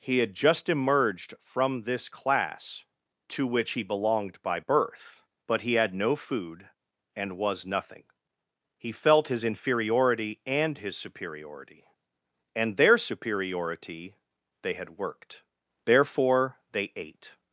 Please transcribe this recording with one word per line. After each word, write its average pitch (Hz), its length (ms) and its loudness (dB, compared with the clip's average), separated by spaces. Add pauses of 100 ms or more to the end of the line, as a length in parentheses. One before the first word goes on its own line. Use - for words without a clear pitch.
He 127 140 0
had 113 160 2
just 156 340 2
emerged 135 720 0
from 131 440 -2
this 120 260 -4
class - 760 -4 (460)
to 139 140 -2
which 120 280 0
he 117 100 -4
belonged 101 580 -2
by 87 200 -4
birth, - 640 -2 (240)
but 113 160 0
he 117 100 0
had 110 220 2
no 107 200 0
food 95 540 -6 (480)
and 98 220 -6
was 95 260 -2
nothing. 95 400 -6 (760)
He 117 120 -6
felt 151 360 4
his 117 160 -2
inferiority 113 1040 0
and 147 320 -2
his 98 180 -8
superiority; 76 880 -12 (720)
and 113 200 0
their 190 220 6
superiority. 92 1160 -4 (480)
They 92 100 -4
had 85 240 -10
worked; - 460 -10 (420)
therefore 131 720 4 (140)
they 104 240 -4
ate. - 400 -14 (160)